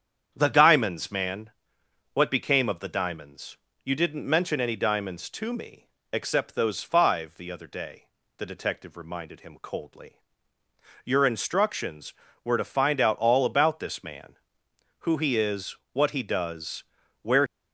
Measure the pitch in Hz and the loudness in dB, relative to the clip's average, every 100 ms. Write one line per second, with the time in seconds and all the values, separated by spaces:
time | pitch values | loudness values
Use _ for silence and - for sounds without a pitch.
0 | _ _ _ - 143 147 156 151 110 85 | _ _ _ 0 4 8 8 8 4 -4
1 | - 98 92 98 107 _ _ _ _ _ | -6 -4 -4 -4 -10 _ _ _ _ _
2 | _ - 147 127 - 139 120 87 95 98 | _ 0 0 0 0 2 2 -2 -4 -2
3 | 90 80 71 73 - - _ _ 131 135 | -4 -6 -12 -16 -18 -20 _ _ -6 -2
4 | 165 147 110 156 185 143 120 110 110 104 | -2 -2 0 0 0 -2 -2 0 0 0
5 | 98 87 - - 220 240 - - _ _ | -2 -8 -12 -8 -6 -6 -10 -16 _ _
6 | _ 113 - 147 - - 113 101 - 170 | _ -6 0 -2 -2 -2 0 -2 0 2
7 | 156 87 80 - 87 87 82 90 78 - | 4 2 -6 -12 -12 -10 -10 -10 -10 -12
8 | _ _ _ _ 95 92 107 90 90 85 | _ _ _ _ -10 -4 -4 -4 -12 -14
9 | 82 87 82 82 85 80 - 113 73 - | -10 -10 -10 -14 -18 -16 -8 -8 -8 -18
10 | 73 _ _ _ _ _ _ _ - - | -20 _ _ _ _ _ _ _ -20 -16
11 | - 135 135 110 - 180 208 - 101 76 | 0 4 4 2 -2 2 0 0 -6 -8
12 | - _ _ _ 120 117 104 135 143 139 | -16 _ _ _ -2 0 0 0 0 2
13 | 117 107 117 127 123 104 156 156 87 - | 2 2 2 4 2 2 2 0 -8 -8
14 | 82 71 - _ _ _ _ _ _ _ | -12 -14 -18 _ _ _ _ _ _ _
15 | - 156 147 117 107 101 92 - _ 131 | -2 0 0 2 0 -2 -8 -14 _ 0
16 | 143 143 104 98 85 82 80 - _ _ | 0 0 -2 -2 -2 -6 -10 -12 _ _
17 | _ _ 107 131 143 _ _ | _ _ 0 2 2 _ _